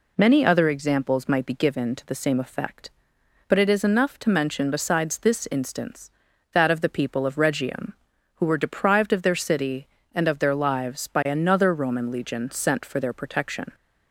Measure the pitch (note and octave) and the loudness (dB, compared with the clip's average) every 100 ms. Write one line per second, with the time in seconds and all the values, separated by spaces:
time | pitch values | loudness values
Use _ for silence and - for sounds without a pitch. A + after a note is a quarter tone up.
0 | _ - G#3+ D4 A#3 F3 D#3+ C#3+ D3 C#3 | _ 2 6 6 6 4 2 0 0 0
1 | C3 C3 B2+ C3+ C3 B2+ D3 C3+ A#2+ C3 | 0 -2 0 -2 -2 0 0 0 -4 -6
2 | - C3 C#3+ C3 B2+ - C3 _ - _ | -8 -6 -2 -2 -4 -6 -8 _ -20 _
3 | _ _ _ _ _ G3 G3+ G3+ G#3 G#3+ | _ _ _ _ _ 2 2 2 2 2
4 | C#4 - - F3+ D3+ - C#3 D3 - E3 | 0 -2 0 0 0 -2 -2 -2 0 0
5 | D#3+ - A3 A#3 - C#3 B2+ - A#2+ - | 0 -2 -2 -2 -4 -6 -4 -8 -10 -14
6 | - _ _ _ _ F3 D#3+ D#3+ D#3+ - | -20 _ _ _ _ 2 2 2 -2 -2
7 | C#3 C#3 C3+ C#3 D#3 D3 B2+ - - - | -4 -2 -4 0 0 0 -6 -6 -12 -14
8 | _ _ _ _ E3 D#3 - - G3+ G#3 | _ _ _ _ -2 0 -2 0 2 2
9 | G#3+ G3 F3+ F3 - D3+ C3+ C3 - _ | 2 0 0 -2 -2 -2 -2 -6 -10 _
10 | _ F3+ E3 D3 C#3+ C#3+ C#3+ C3 B2+ C#3 | _ -2 0 2 0 2 0 0 -4 -8
11 | - D3+ C#3+ D3 E3+ F#3+ F#3+ D#3 C3 B2 | -4 -2 0 0 2 4 4 2 -2 -2
12 | A#2+ B2 B2 A#2+ B2 - - C#3 - C#3 | -4 -6 -6 -8 -6 -4 -2 -2 -4 -6
13 | B2+ - - - C#3+ - - _ _ _ | -4 -6 -6 -6 -6 -10 -12 _ _ _
14 | _ | _